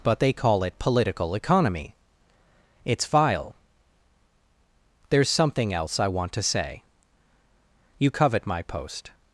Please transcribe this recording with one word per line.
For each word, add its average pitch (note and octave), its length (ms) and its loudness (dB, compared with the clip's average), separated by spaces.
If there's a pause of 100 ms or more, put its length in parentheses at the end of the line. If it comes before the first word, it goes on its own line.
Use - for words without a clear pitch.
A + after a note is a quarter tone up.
But A2+ 180 0
they C3+ 120 2
call G#2 320 2
it F2+ 160 -6
political G2+ 560 0
economy! G#2+ 600 0 (880)
It's B2 200 -2
vile! D3 500 0 (1500)
There's C#3 200 4
something B2+ 440 0
else E2 260 -4
I G2+ 80 2
want F2+ 260 -2
to G#2+ 80 -4
say: E2+ 420 -4 (1120)
You C#3 120 4
covet B2+ 360 0
my F2 160 -4
post. - 500 -12 (220)